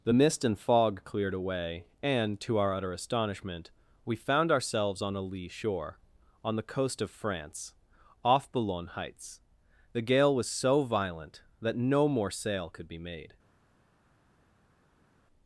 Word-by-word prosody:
The 115 - +3
mist 145 +4 +6
and 110 -5 +2
fog 110 -3 +4
cleared 100 -2 -2
away, 90 -2 -4 0.2
and, 115 -8 +1
to 115 -3 0
our 100 -1 +3
utter 95 -1 -3
astonishment, 95 -4 -4 0.3
we 115 - -1
found 140 +8 +2
ourselves 110 - +1
on 100 -1 -3
a - - -3
lee 95 -2 -8
shore, - - -5 0.5
on 110 0 -1
the 110 - -2
coast 130 -1 -2
of 105 - -3
France, 85 -9 -6 0.5
off 135 +1 +5
Boulogne 95 -9 -3
heights. 60 0 -10 0.5
The 120 - -2
gale 135 +4 +6
was 120 -5 0
so 135 +3 +4
violent, 95 - -3 0.2
that 115 0 -1
no 140 +5 +4
more 110 -9 0
sail 95 -3 -3
could 85 - -15
be 85 +1 -13
made. 85 -2 -12
105 Hz, 150 wpm, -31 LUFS, 95-125 Hz, 0.5 s, mist